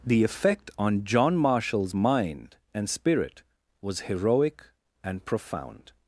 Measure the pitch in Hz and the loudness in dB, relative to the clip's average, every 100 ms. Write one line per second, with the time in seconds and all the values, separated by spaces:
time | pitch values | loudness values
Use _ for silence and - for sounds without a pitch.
0 | 120 113 110 - - 202 - - 104 101 | 2 2 2 2 0 0 -8 -2 0 0
1 | 101 120 143 175 143 123 - 107 95 98 | 2 2 4 4 2 2 0 -2 -2 0
2 | 113 135 90 71 58 _ _ 107 104 - | 2 2 -2 -6 -16 _ _ -8 -6 -4
3 | 165 156 73 - _ _ _ _ 98 92 | 0 0 -2 -10 _ _ _ _ -8 -8
4 | - 92 104 123 151 - - _ _ _ | -6 -2 2 2 0 -4 -20 _ _ _
5 | 95 92 - 92 - 82 67 107 - _ | -8 -8 -4 -6 -4 -10 -10 -16 -20 _